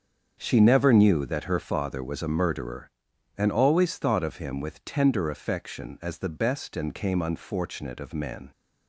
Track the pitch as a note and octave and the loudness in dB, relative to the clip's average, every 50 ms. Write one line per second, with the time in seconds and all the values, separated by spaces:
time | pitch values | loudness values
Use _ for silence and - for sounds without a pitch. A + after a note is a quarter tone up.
0 | _ _ _ _ _ _ _ _ - - - A2+ G#2+ A2+ B2+ C3+ B2 C#3 A#2+ G#2+ | _ _ _ _ _ _ _ _ -4 2 6 6 8 8 6 6 6 6 8 8
1 | G#2 G#2 F2 D2+ C#2 B1+ D#2+ D2+ - F#2 F2+ E2+ - - G2 D#2 C#2+ C#2+ - C2 | 8 6 6 2 0 -2 -4 -6 -2 -2 -2 -2 -2 -2 -4 -2 -2 -4 -6 -8
2 | C2 C2 D2 - E2 D#2 D#2 E2 F2+ E2+ D#2 - B1 A#1+ A#1+ C2 - _ _ _ | -8 -8 -6 -6 -4 -2 0 0 0 0 0 -4 -6 -8 -10 -12 -14 _ _ _
3 | _ _ _ _ _ _ _ - G2+ G#2+ D#2 G#2 C3 C#3 D#3 F3 F#3 E3+ - - | _ _ _ _ _ _ _ -2 -2 0 2 2 2 4 4 2 0 0 -2 -4
4 | - C3 A2+ F#2 D#2+ D#2 - - E2+ C#2 C2+ C#2 C#2+ D#2 - - _ - - C#3+ | -2 0 0 0 -2 -4 -6 -6 -8 -6 -6 -6 -6 -8 -8 -10 _ -8 -2 2
5 | C#3 C#3 A2+ A2 E2+ D2+ D2 - - - G2 F2 _ - - - B1+ - D2 - | 2 2 2 2 -2 -2 -4 -6 -6 -6 -6 -6 _ -12 -12 -10 -10 -12 -12 -8
6 | - F2 E2+ - - F2+ D#2 - A2 A#2+ C#3 - - - - F2 D#2 D2+ C#2+ - | -8 -8 -6 -6 -6 -8 -4 -2 -2 -2 -2 -4 -8 -10 -6 -4 -4 -4 -4 -4
7 | - G2 F#2 F2 E2 E2 E2 - - - G#2 F#2 F2 E2 - - D2 C2+ B1 - | -2 0 0 0 0 -2 -4 -6 -6 -6 -4 -4 -4 -6 -8 -10 -10 -10 -8 -10
8 | D2 C#2+ - D2+ D2 C2 A1+ G#1 - C2+ _ _ _ _ _ _ _ | -12 -8 -6 -6 -6 -6 -8 -10 -14 -18 _ _ _ _ _ _ _